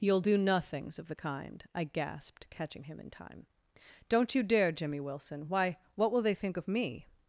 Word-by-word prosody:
"You'll 195 -2 +6
do 205 +3 +5
nothings 180 -7 +1
of - - -11
the 155 - -7
kind," 145 -2 -7
I 170 - 0
gasped, 150 -2 -6
catching 155 -4 -9
him 155 +1 -13
in - - -15
time. - - -17 0.6
"Don't 235 +2 +4
you 265 - +5
dare, 205 -6 +5
Jimmy 145 -2 -4
Wilson! 145 +2 -8
Why, 185 -3 +2 0.2
what 220 +2 +4
will 245 +1 +3
they 215 -2 +4
think 190 -1 -4
of 175 +1 -5
me? 235 +5 -2
180 Hz, 200 wpm, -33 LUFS, 150-205 Hz, 0.6 s, You'll